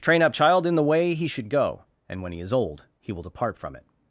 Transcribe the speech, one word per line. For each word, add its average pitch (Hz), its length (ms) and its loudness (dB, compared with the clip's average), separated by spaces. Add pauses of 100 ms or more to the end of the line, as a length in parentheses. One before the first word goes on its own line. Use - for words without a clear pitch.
Train 165 220 4
up 147 100 2
child 165 320 4
in 175 80 0
the 160 100 4
way 160 300 2
he 160 140 -4
should 120 200 -8
go: 107 360 -2 (260)
and 92 140 -8
when 90 80 -8
he 85 80 -10
is 90 120 -8
old, 101 360 -4 (120)
he - 120 -12
will 87 100 -8
depart 95 340 -6
from 71 200 -12
it. 64 100 -20 (240)